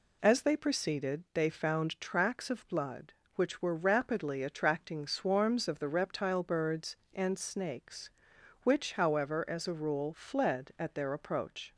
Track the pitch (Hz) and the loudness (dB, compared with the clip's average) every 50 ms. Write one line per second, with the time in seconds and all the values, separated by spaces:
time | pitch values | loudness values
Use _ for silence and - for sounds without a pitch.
0 | _ _ _ _ - 202 233 262 - 294 302 294 - 294 269 - - - 151 143 | _ _ _ _ 6 6 6 6 4 0 0 2 0 -2 -2 0 0 -2 -2 0
1 | 135 135 139 160 180 _ _ 170 156 160 - - - 156 156 160 160 160 - _ | 0 -2 -4 -4 -6 _ _ 0 0 0 0 0 0 2 2 2 0 0 -2 _
2 | - - - 175 180 220 247 - - - 247 - - _ 185 160 143 135 120 120 | -10 -2 2 2 2 2 0 -4 -6 -6 -6 -6 -4 _ -2 -2 -2 -2 -8 -12
3 | 151 - _ _ _ _ _ - 180 175 - - - 175 170 160 170 190 202 240 | -14 -16 _ _ _ _ _ 0 0 0 0 -4 -2 -2 -2 2 2 4 4 4
4 | 262 - 233 170 156 143 139 135 131 143 - - - 156 160 170 _ - 170 151 | 2 0 -4 -2 -2 -4 -2 -2 -4 -4 -4 0 2 2 2 2 _ -8 -6 -6
5 | 147 143 - - - 185 190 202 214 220 240 240 - - 151 - 151 139 147 175 | -4 -6 -6 -4 0 2 4 4 4 4 2 0 0 -2 -2 -2 -4 0 0 0
6 | 190 185 - - 208 190 185 180 175 - 175 165 160 160 160 160 - - - _ | 0 0 -2 -4 -2 0 0 0 0 0 0 0 2 0 0 -2 -4 -10 -12 _
7 | _ _ _ - 185 185 190 190 - - - 202 185 165 123 - _ - - - | _ _ _ -2 0 0 0 -2 -4 -6 -4 -4 -4 -4 -4 -8 _ -14 -16 -16
8 | - - _ _ _ - - - - - - _ _ 247 277 294 - - - - | -16 -16 _ _ _ -20 -20 -20 -20 -20 -20 _ _ 2 2 2 0 -6 0 2
9 | 180 160 151 151 143 135 156 160 - - 170 165 - 185 170 156 151 156 147 139 | 2 4 4 2 0 0 -2 -4 -2 -2 -4 -4 -4 -4 -4 -2 -2 0 0 0
10 | 143 151 165 - - - - 269 269 185 135 127 135 - - - 170 156 _ 147 | -2 -4 -6 -10 -12 -4 0 2 2 2 2 0 -4 -12 -6 -6 -6 -4 _ -4
11 | 143 135 139 151 - - 170 139 98 - _ - - - _ | -2 -2 -4 -4 -4 -2 -2 -2 -2 -4 _ -14 -14 -12 _